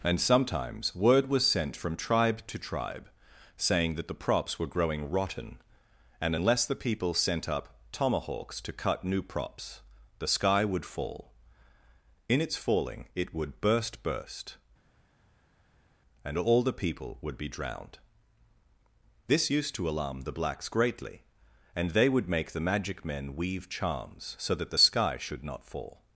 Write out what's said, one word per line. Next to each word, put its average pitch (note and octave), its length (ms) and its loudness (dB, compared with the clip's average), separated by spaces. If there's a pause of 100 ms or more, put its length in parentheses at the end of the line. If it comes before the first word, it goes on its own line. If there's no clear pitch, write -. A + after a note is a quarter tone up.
And F2 160 4
sometimes E2 760 0
word B2+ 340 6
was C3 160 2
sent D2+ 300 0
from E2 200 -4
tribe A2+ 520 2
to - 100 -8
tribe, - 520 -6 (460)
saying E2+ 400 2
that E2 120 -6
the - 80 -6
props - 420 0
were E2 100 -2
growing D#2 440 -2
rotten, F2 460 -4 (640)
and E2 160 0
unless G2+ 320 2
the - 120 -2
people G2 380 -2
sent E2+ 340 0
up D2 260 -4 (160)
tomahawks E2+ 720 -2
to - 120 -8
cut - 300 -2
new F#2 200 0
props, - 580 -8 (380)
the D2+ 100 -4
sky G2+ 360 4
would F#2 200 0
fall. - 480 -8 (960)
In C3+ 120 4
its D#3+ 140 -2
falling C2+ 600 0
it F2+ 200 -2
would D2+ 260 -4
burst A2 440 0
burst, - 520 -6 (1700)
and C#2+ 140 -2
all A#2 240 6
the A#2+ 120 0
people C#2+ 480 -4
would D2 160 -4
be D2 120 -6
drowned. B1 480 -8 (1300)
This D#3+ 220 4
used C#3+ 260 0
to E2+ 140 0
alarm C#2+ 320 -2
the C#2 100 -4
blacks C#2+ 380 -4
greatly, - 560 -2 (500)
and F2 180 0
they A2+ 180 6
would B2+ 180 4
make E2 240 0
the D#2+ 80 -4
magic F#2 460 0
men C#2 300 -6
weave F#2 340 -2
charms - 680 -4
so - 180 -2
that D#2 160 -6
the - 80 2
sky E2 420 6
should C2+ 240 -8
not C#2 200 -10
fall. G1+ 380 -10 (140)